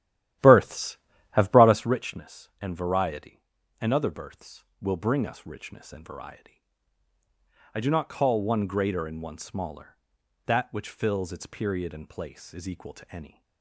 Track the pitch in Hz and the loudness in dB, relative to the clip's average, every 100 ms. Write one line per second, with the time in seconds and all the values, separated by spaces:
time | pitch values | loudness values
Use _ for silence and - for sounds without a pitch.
0 | _ _ _ _ 135 113 - - - - | _ _ _ _ 10 10 8 -12 -12 -14
1 | _ _ _ - 98 127 113 107 117 123 | _ _ _ 2 6 10 10 8 0 -4
2 | - - - - - _ 98 85 90 92 | -6 -14 -18 -20 -20 _ -10 -6 -2 0
3 | 90 73 - _ _ _ _ _ 113 139 | -2 -6 -14 _ _ _ _ _ -2 0
4 | 120 80 71 - - - _ _ 95 90 | -2 -6 -16 -18 -20 -20 _ _ -4 -2
5 | 104 139 101 - - 73 - - - 76 | -2 -2 -4 -8 -16 -16 -16 -18 -18 -18
6 | 80 71 69 - - _ _ _ _ _ | -16 -14 -14 -18 -20 _ _ _ _ _
7 | _ _ _ _ _ _ - - 123 156 | _ _ _ _ _ _ -12 -4 0 0
8 | - - 139 110 101 110 98 98 98 90 | -2 0 2 2 0 -2 0 -2 -2 -2
9 | 80 80 80 78 - 92 85 73 - _ | -6 -8 -10 -12 -12 -8 -8 -10 -20 _
10 | _ _ _ _ - 117 - 107 - - | _ _ _ _ -2 -2 -2 -10 -10 -4
11 | 110 101 90 87 - - 104 92 87 80 | -2 -2 -6 -10 -14 -6 -4 -4 -6 -10
12 | 78 - 78 69 - 87 90 87 - - | -14 -12 -12 -14 -16 -12 -10 -10 -12 -16
13 | - 87 71 _ _ _ | -14 -14 -14 _ _ _